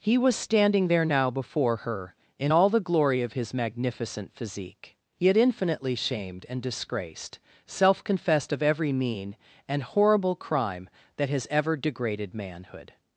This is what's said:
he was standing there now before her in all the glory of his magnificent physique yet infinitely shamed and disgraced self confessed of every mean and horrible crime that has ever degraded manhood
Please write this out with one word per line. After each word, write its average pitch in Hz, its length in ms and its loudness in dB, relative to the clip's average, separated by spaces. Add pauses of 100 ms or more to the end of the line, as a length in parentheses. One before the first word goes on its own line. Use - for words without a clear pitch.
he 226 140 2
was 247 180 4
standing 208 520 2
there 170 180 4
now 139 240 2
before 123 460 0
her 101 400 -8 (240)
in 143 140 2
all 175 180 6
the 202 180 0
glory 147 340 2
of 120 120 -4
his 123 200 -4
magnificent 117 800 -4
physique - 640 -10 (240)
yet 190 180 4
infinitely 175 600 0
shamed 92 520 -8
and 127 140 -6
disgraced 107 800 -8 (260)
self - 380 2
confessed 160 480 0
of 135 100 -2
every 151 300 0
mean 113 420 -4 (320)
and 139 160 -4
horrible 202 540 2
crime 98 520 -4 (280)
that 139 120 -2
has 135 220 -2
ever 151 240 0
degraded 113 580 -4
manhood 90 600 -12 (220)